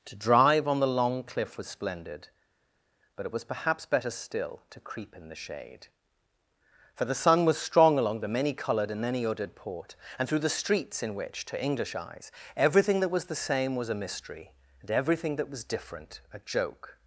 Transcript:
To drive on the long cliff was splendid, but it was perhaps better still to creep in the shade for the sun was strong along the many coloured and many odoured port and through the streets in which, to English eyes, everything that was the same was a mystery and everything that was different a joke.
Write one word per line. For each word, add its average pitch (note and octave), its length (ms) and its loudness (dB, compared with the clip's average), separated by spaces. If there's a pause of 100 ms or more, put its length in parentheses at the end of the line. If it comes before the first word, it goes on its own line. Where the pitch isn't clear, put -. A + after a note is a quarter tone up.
To - 100 -14
drive B2+ 520 8
on C#3 120 2
the C3+ 80 4
long B2+ 360 0
cliff - 340 -6
was G2+ 100 -10
splendid, E2+ 640 -8 (880)
but F#2+ 100 -6
it F2+ 60 -4
was A2+ 120 -4
perhaps - 420 -2
better B2+ 240 0
still - 520 -6 (100)
to - 80 -18
creep - 360 -12
in E2 120 -16
the D#2+ 80 -12
shade C#2 520 -12 (1040)
for - 100 -2
the A#2+ 100 -2
sun E3 320 6
was D#3+ 100 6
strong D#3+ 400 6
along A2 260 0
the G#2 60 -4
many C3 240 0
coloured G#2+ 380 -2
and G#2 100 -4
many B2 240 -2
odoured G#2+ 300 -4
port - 400 -12 (240)
and C3 100 0
through D#3 120 0
the D3+ 100 0
streets - 540 -2
in G#2+ 100 -4
which, - 320 -8
to - 180 -6
English C3+ 300 -2
eyes, E2+ 380 -12 (240)
everything F#3+ 440 4
that F#3 100 0
was F3 160 -2
the D#3 100 -8
same C3 400 0
was A#2+ 120 -2
a A2 60 -2
mystery F2 580 -8 (300)
and G2 80 -14
everything D3 460 0
that C#3+ 120 -4
was C3+ 160 -10
different - 580 -10 (120)
a G2+ 60 -12
joke. - 560 -4 (120)